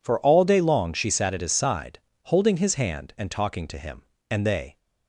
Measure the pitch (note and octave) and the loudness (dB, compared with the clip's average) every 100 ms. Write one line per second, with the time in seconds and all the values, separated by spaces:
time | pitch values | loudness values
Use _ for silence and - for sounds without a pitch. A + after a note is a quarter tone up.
0 | - A#2 C#3 E3 F#3 G3 E3 C#3 E2+ D#2 | -2 2 6 6 6 4 4 2 0 -2
1 | A2 - F#2+ F#2 E2+ - C#3+ F#2 B1+ - | -2 0 -2 -2 -4 -2 -2 -4 -8 -20
2 | _ _ - E3+ G#3+ F3 G3 - A2 D2 | _ _ 0 2 2 2 0 0 -2 -4
3 | C#2 - G2 - G#2 - D#2+ D2+ D2+ B1+ | -10 -10 -8 -4 -4 -4 -8 -10 -12 -14
4 | _ _ _ G#2+ G#2 F#2 C#2 _ _ _ | _ _ _ -2 0 -2 -6 _ _ _